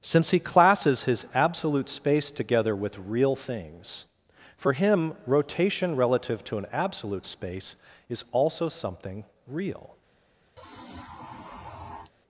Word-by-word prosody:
Since 165 -1 +3
he 180 - +5
classes 175 - +6
his 120 -5 -1
absolute 160 -4 +1
space 145 +1 0
together 115 -6 +1
with 100 0 -6
real 120 +8 +1
things, 110 - -9 0.5
for 140 - +1
him 175 -2 +2
rotation 170 +5 +1
relative 125 -2 +1
to 110 - -5
an 100 - -8
absolute 105 - -4
space 95 +1 -8 0.3
is 120 -2 -6
also 160 +6 +1
something 105 - -9 0.2
real. 175 +8 -8
135 Hz, 105 wpm, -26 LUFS, 110-165 Hz, 0.5 s, classes